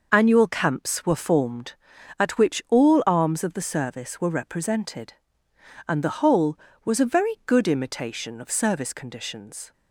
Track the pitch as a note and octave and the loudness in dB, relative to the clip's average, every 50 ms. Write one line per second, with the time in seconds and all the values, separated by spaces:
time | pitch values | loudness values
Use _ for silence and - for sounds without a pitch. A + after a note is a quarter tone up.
0 | _ _ - G#3 A3 A3+ A3+ A#3 A3+ F#3 - - - D#3+ C3 - _ - - - | _ _ 4 4 6 6 6 4 4 2 0 -2 0 0 0 -2 _ -8 -8 -4
1 | - F3 E3 - - - E3+ D3 C3 A#2+ A#2+ A#2+ B2 - - _ _ _ - - | -2 -2 -2 -2 0 2 2 2 2 0 -6 -8 -12 -14 -18 _ _ _ -20 -20
2 | - - - - G3+ G3 - - A3 - - - - _ A#3 A#3+ C#4 D4+ D#4+ D4+ | -20 -20 -2 -2 -2 -2 2 2 2 2 2 -8 -2 _ 4 6 6 6 4 4
3 | - G3 F3+ E3+ E3 D#3 D#3+ D#3+ - F3 - G3 E3+ - - D#3+ C3+ B2+ - C3 | 4 2 2 2 2 2 0 -2 -4 -6 -6 -8 -10 -4 -4 -4 -4 -4 -6 -10
4 | B2 - - - F3 F3 D#3+ C#3 A#2+ _ - E3+ E3 - A3 A3 G3 - - B2 | -12 -12 -8 -4 -4 -2 -2 -4 -6 _ -8 -6 -4 -4 -4 -4 -4 -8 -12 -14
5 | A2+ - _ _ _ _ _ _ _ _ _ _ _ - - - - - E3 D3+ | -14 -16 _ _ _ _ _ _ _ _ _ _ _ -20 -20 -14 -6 -4 -2 0
6 | D3 D#3 - - - - C#4 F#3+ D#3 D3+ D3+ _ - _ _ _ _ A3 A3+ A3 | 0 -2 -2 2 2 4 4 4 2 0 -2 _ -18 _ _ _ _ -2 0 0
7 | C4+ A#3+ - F4 G4+ A4+ A4 _ _ - B3 B3 A3 F3+ D3 C3+ C3 C3 - - | 0 2 2 2 2 0 -4 _ _ 2 2 2 4 2 0 0 -2 -6 -8 -8
8 | C3+ A#2 A2 - - A#2 A#2 A2+ B2 - - - A#3+ A3 G3 D3 B2+ - - - | -8 -8 -8 -10 -10 -10 -12 -12 -10 -6 -4 -2 0 0 -2 -2 -6 -8 -8 -12
9 | - B2 - A2+ - - - A2+ G2+ A2 - - - - _ _ _ _ | -12 -14 -12 -12 -12 -12 -12 -12 -16 -16 -16 -18 -18 -20 _ _ _ _